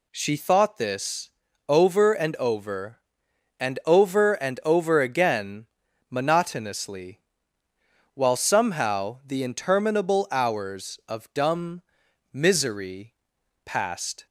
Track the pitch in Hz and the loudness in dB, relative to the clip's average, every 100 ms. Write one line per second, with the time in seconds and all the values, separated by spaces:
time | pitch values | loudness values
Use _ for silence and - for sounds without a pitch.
0 | _ - - 147 - 185 208 - 107 98 | _ -8 -4 -4 2 4 4 0 -4 -4
1 | - - - _ _ _ - 151 185 185 | -6 -10 -12 _ _ _ 2 4 4 4
2 | 208 214 160 156 123 107 101 98 101 120 | 2 2 -4 -2 -2 -2 -6 -8 -10 -16
3 | _ _ _ _ _ _ 131 131 - 180 | _ _ _ _ _ _ -6 -4 4 4
4 | 202 202 208 202 135 127 156 170 160 156 | 6 2 2 0 -4 -4 0 2 4 2
5 | 127 123 175 117 98 104 110 _ _ _ | 2 2 2 0 -4 -14 -18 _ _ _
6 | _ 127 135 165 175 135 107 95 - 95 | _ -4 2 2 2 -6 -8 -10 -10 -10
7 | 92 - _ _ _ _ _ _ _ _ | -12 -18 _ _ _ _ _ _ _ _
8 | _ - 131 123 - 208 240 156 113 101 | _ 0 2 2 4 4 4 0 -2 -2
9 | 98 127 139 135 127 123 - 196 214 208 | -4 -10 -8 -4 -4 -6 0 2 2 0
10 | 185 196 196 135 123 107 98 95 - - | 0 0 0 0 0 -2 -8 -10 -14 -16
11 | - 113 - - 147 170 170 175 _ _ | -12 -12 -8 -2 0 -2 -6 -12 _ _
12 | _ _ _ 127 165 175 135 101 95 92 | _ _ _ 0 2 2 -2 -6 -10 -12
13 | 110 _ _ _ _ _ - 123 95 87 | -16 _ _ _ _ _ -6 -4 -4 -6
14 | - - _ | -10 -12 _